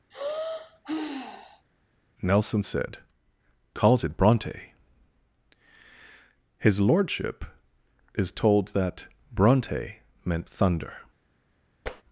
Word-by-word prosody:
Nelson 105 +3 +2
said - - -3 0.8
"calls 125 -1 +5
it 80 +1 -5
Bronte." 110 +3 +2 1.9
His 105 -2 +4
lordship 170 - +1 0.7
is 95 -3 -1
told 105 -2 +3
that 95 -2 -3 0.2
"Bronte" 120 +5 +2 0.2
meant 85 -1 -4
"thunder." 90 -5 -1
100 Hz, 65 wpm, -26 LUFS, 95-110 Hz, 1.9 s, calls